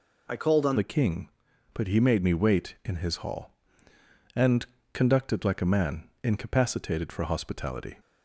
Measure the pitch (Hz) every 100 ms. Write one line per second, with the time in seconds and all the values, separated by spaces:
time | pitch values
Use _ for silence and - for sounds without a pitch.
0 | _ _ - 123 156 156 139 127 101 -
1 | 117 82 - _ _ _ _ - 98 107
2 | 127 110 90 82 107 95 - - - 85
3 | 85 - - - - _ _ _ _ _
4 | _ _ _ - 127 120 - _ _ -
5 | 127 135 - 104 101 92 90 101 82 78
6 | - _ 110 107 - 131 120 - - 80
7 | 82 - 82 80 - - 67 64 53 -
8 | _ _